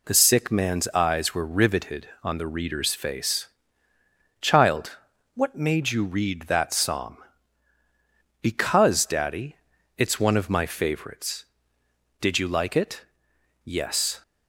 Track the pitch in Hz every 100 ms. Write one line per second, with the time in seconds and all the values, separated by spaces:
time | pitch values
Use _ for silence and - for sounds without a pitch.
0 | - 98 - 120 - 104 92 90 - 90
1 | 82 80 82 87 80 87 110 95 - 73
2 | - - - 82 82 80 85 76 71 -
3 | 76 65 - - - _ _ _ _ _
4 | _ _ _ _ - 156 113 78 - -
5 | _ _ _ - 269 - 151 160 131 117
6 | 101 95 101 87 - 87 78 - - 71
7 | 57 - - _ _ _ _ _ _ _
8 | _ _ _ _ 120 - - 185 202 87
9 | - 78 73 80 139 _ _ _ _ -
10 | 120 - 107 107 92 92 82 - 80 76
11 | - - - - _ _ _ _ _ _
12 | _ _ 101 90 92 85 90 156 202 -
13 | _ _ _ _ _ _ - 87 67 -
14 | - - _ _